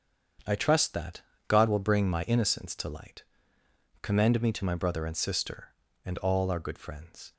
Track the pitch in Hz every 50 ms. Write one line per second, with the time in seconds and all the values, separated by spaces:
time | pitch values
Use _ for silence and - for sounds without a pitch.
0 | _ _ _ _ _ _ _ - - - 101 - - - 156 160 - - - 85
1 | 78 82 - - _ _ _ _ _ _ 107 107 113 110 107 101 98 107 104 104
2 | 101 92 87 85 87 - 117 120 110 - - - 78 85 - - - 80 73 -
3 | - - _ - - _ _ _ _ _ _ _ _ _ _ _ _ _ _ _
4 | - - 101 101 104 117 120 110 117 117 104 - 98 92 87 85 92 90 82 80
5 | 80 80 82 - - 98 92 - - - - - - - _ _ _ _ _ _
6 | _ 92 90 - - 95 95 95 95 92 90 85 80 80 76 - - - 76 73
7 | 80 - - - - - _